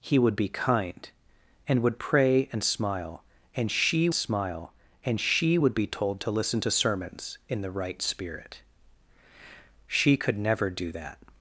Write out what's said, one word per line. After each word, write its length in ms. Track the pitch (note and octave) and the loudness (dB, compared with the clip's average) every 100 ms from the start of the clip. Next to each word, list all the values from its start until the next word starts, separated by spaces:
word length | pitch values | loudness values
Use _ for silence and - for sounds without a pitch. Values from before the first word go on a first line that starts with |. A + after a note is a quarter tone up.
He 180 | - C#3 | 4 4
would 160 | A#2+ | 6
be 140 | G#2 G2+ | 4 -2
kind 600 | - - A#2 F#2 - - _ _ _ _ _ - | 0 0 2 0 -10 -18 _ _ _ _ _ 0
and 140 | B2+ | 2
would 180 | A#2+ A#2 | 2 0
pray 500 | - D3 C3 C3 C3 | 2 4 6 4 2
and 120 | A2 | -2
smile 600 | - - G#2 F#2+ E2 E2 _ _ _ | -2 -2 -2 -2 -6 -12 _ _ _
and 140 | - A2+ | -4 -2
she 400 | - - D#3+ E3+ | 0 0 2 0
smile 600 | D#3+ - G#2 F#2+ E2+ E2+ _ _ _ | 0 -2 -2 -2 -6 -12 _ _ _
and 140 | - A2 | -4 -2
she 400 | - - E3 E3+ | 0 2 2 4
would 180 | C#3 | 4
be 120 | A2+ G#2 | 2 -2
told 340 | - G2+ G2 | -2 -2 -2
to 100 | - | -2
listen 300 | G#2+ G#2+ A#2 | 0 0 0
to 100 | A2 | 0
sermons 680 | - A2+ G2 F2 - - - _ | 0 0 0 -6 -12 -14 -16 _
in 120 | A2 | -6
the 100 | F#2+ | -4
right 300 | F#2+ F#2 - | -4 -6 -6
spirit. 600 | - - F2+ - - - _ _ - _ _ _ - - - - - _ - | -8 -6 -8 -10 -14 -20 _ _ -20 _ _ _ -20 -20 -20 -20 -20 _ -6
She 300 | - D3 C#3 | 0 4 4
could 200 | - G#2 | 2 0
never 320 | G#2+ A2 G2 | 0 0 0
do 220 | F2 E2+ | -2 -6
that.... 280 | E2 D2 - - - | -6 -12 -16 -20 -20